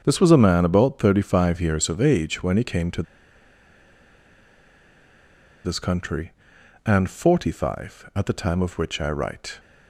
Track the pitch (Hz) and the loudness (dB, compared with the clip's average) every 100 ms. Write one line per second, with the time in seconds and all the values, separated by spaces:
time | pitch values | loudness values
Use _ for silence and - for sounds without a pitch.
0 | - - 175 160 101 87 87 95 135 - | 0 2 6 8 6 4 4 4 2 2
1 | 107 98 - 92 87 85 85 78 - 82 | 2 2 2 0 0 0 -2 -2 -4 -2
2 | 147 107 78 - 90 95 123 92 85 - | 0 0 -2 -6 -2 -2 -2 -4 -4 -6
3 | 85 _ _ _ _ _ _ _ _ _ | -10 _ _ _ _ _ _ _ _ _
4 | _ _ _ _ _ _ _ _ _ _ | _ _ _ _ _ _ _ _ _ _
5 | _ _ _ _ _ _ 92 - - 90 | _ _ _ _ _ _ -8 -6 -4 -4
6 | - 78 80 _ _ _ _ _ - 98 | -4 -8 -10 _ _ _ _ _ 0 2
7 | 92 - 170 175 - - 65 - - - | 0 0 0 0 -2 -4 -6 -6 -14 -20
8 | - - - - 90 87 90 - 80 - | -10 -6 -6 -4 -2 -2 -4 -4 -8 -6
9 | 76 73 53 - - - _ _ | -6 -4 -6 -8 -16 -18 _ _